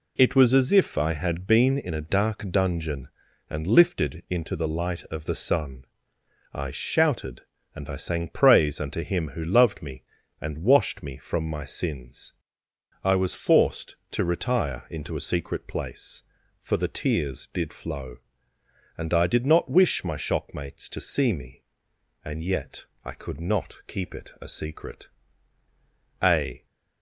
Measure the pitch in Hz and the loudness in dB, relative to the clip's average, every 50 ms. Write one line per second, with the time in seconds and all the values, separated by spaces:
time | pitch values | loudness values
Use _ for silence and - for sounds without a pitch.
0 | _ _ _ - 131 123 - 135 131 120 127 135 127 135 196 196 - - - 73 | _ _ _ 4 4 6 8 6 6 8 6 4 4 6 4 4 4 4 0 0
1 | 76 80 80 73 87 90 82 87 92 101 110 113 123 131 135 139 - 87 80 78 | 0 2 0 0 0 -2 -2 -2 2 2 4 4 4 4 2 0 -2 -4 -4 -4
2 | 76 - - 98 104 110 107 - - 95 87 98 95 92 87 82 78 80 73 69 | -4 0 0 2 2 0 -2 -4 -8 0 2 2 2 2 0 -2 -2 -4 -4 -4
3 | 65 - _ _ _ _ _ _ _ _ - 78 78 87 113 156 175 - - - | -6 -14 _ _ _ _ _ _ _ _ -6 -4 0 4 6 6 6 4 2 -2
4 | 82 69 - 82 - _ 90 85 80 - 95 80 82 80 78 82 87 90 87 - | -2 -2 -2 -8 -6 _ -4 -4 -2 -4 -2 -2 -2 -2 0 -2 -2 -2 -4 -6
5 | - - 82 78 78 - 80 - - - 92 80 76 69 65 65 64 _ _ _ | -6 -8 -8 -6 -4 -4 -4 -4 0 0 0 0 0 -6 -10 -14 -16 _ _ _
6 | _ _ _ _ _ _ _ _ _ _ - - 69 67 69 - - - - 156 | _ _ _ _ _ _ _ _ _ _ -8 -6 -6 -4 -6 -6 -8 -2 0 2
7 | 160 156 135 - - 65 62 - _ _ _ _ _ _ _ 76 73 73 71 71 | 2 2 0 -2 -6 -8 -10 -10 _ _ _ _ _ _ _ -8 -6 -6 -6 -6
8 | - - 87 85 85 82 _ - 135 135 120 95 80 76 73 - 76 71 - 82 | -4 -2 -2 -2 -2 -4 _ 4 6 8 8 6 4 2 -2 -4 -6 -4 -4 -6
9 | 80 - 98 90 80 71 71 82 80 82 95 117 127 113 - - - 71 65 65 | -4 -2 -2 -2 -2 -2 -4 -6 -4 2 4 4 4 4 2 -6 -10 -10 -10 -10
10 | _ _ _ _ _ _ _ _ - 78 73 76 82 107 139 131 - - - - | _ _ _ _ _ _ _ _ -6 -6 -4 -2 4 4 4 4 4 0 -8 -8
11 | - 71 65 65 - - - 82 80 80 78 76 71 - - - - 82 73 67 | -8 -8 -8 -10 -8 -4 -2 -2 -2 -2 -4 -4 -6 -6 -4 -2 -2 -2 -4 -6
12 | 62 62 - - - - _ _ _ _ _ _ _ _ _ _ _ _ _ _ | -10 -14 -14 -14 -14 -14 _ _ _ _ _ _ _ _ _ _ _ _ _ _
13 | - 98 95 92 92 90 - - - - 165 135 87 71 - - - - - _ | 0 2 2 2 2 0 -2 -6 2 4 6 6 6 4 -2 -8 -14 -16 -18 _
14 | _ _ - - 95 85 87 - - 120 127 117 80 71 64 60 - - 78 78 | _ _ -4 -2 0 0 0 -2 -2 -2 0 0 0 -2 -4 -8 -10 -8 -8 -8
15 | 73 - 82 73 - - 90 87 - - 90 - _ - - 82 71 65 - - | -6 -4 -4 -4 -2 -2 -2 -2 -2 -4 -6 -6 _ -6 -6 -4 -6 -6 -8 -10
16 | - - - - _ _ _ _ _ _ _ _ _ - 107 87 87 85 _ - | -8 -8 -8 -10 _ _ _ _ _ _ _ _ _ -2 0 0 0 -2 _ -2
17 | - 139 120 90 76 69 67 - - _ _ 90 82 78 - - - 85 76 71 | 0 2 2 2 0 -2 -6 -8 -12 _ _ -4 -4 -4 -6 -8 -6 -6 -4 -4
18 | 67 64 60 - _ _ _ _ _ _ _ _ _ _ _ _ _ _ _ - | -6 -10 -12 -14 _ _ _ _ _ _ _ _ _ _ _ _ _ _ _ -6
19 | 82 80 85 85 87 87 113 120 123 139 156 175 - - 127 175 185 - - - | -2 2 2 2 4 4 2 2 4 4 4 4 2 4 4 4 4 4 2 -4
20 | - 87 76 71 - - 92 80 - - - 78 71 69 - - - - - 80 | -4 -6 -6 -6 -2 -2 -2 -2 -2 -4 -8 -8 -8 -8 -10 -10 -12 -8 -6 -6
21 | - - - - 139 123 95 73 64 62 65 _ _ _ _ _ _ _ _ _ | -4 -2 0 2 2 2 0 -2 -6 -12 -16 _ _ _ _ _ _ _ _ _
22 | _ _ _ _ _ 78 76 80 82 92 95 78 67 - - - - _ _ _ | _ _ _ _ _ -8 -6 -4 -2 -2 -2 -2 -4 -8 -14 -16 -16 _ _ _
23 | _ 64 - _ - 87 76 71 82 90 107 90 - - - - _ - - 98 | _ -12 -12 _ -8 -8 -6 -4 -2 0 0 0 -2 -6 -18 -18 _ -8 -6 -6
24 | 92 - - 67 - - - _ - - - - 80 78 76 - - 67 - _ | -6 -4 -8 -12 -12 -14 -18 _ -8 -6 -4 -4 -4 -6 -8 -8 -12 -12 -12 _
25 | - _ _ _ _ _ _ _ _ _ _ _ _ _ _ _ _ _ _ _ | -18 _ _ _ _ _ _ _ _ _ _ _ _ _ _ _ _ _ _ _
26 | _ _ _ _ - 92 85 80 71 65 64 - _ _ _ _ _ _ _ _ | _ _ _ _ 2 4 4 2 0 -4 -8 -12 _ _ _ _ _ _ _ _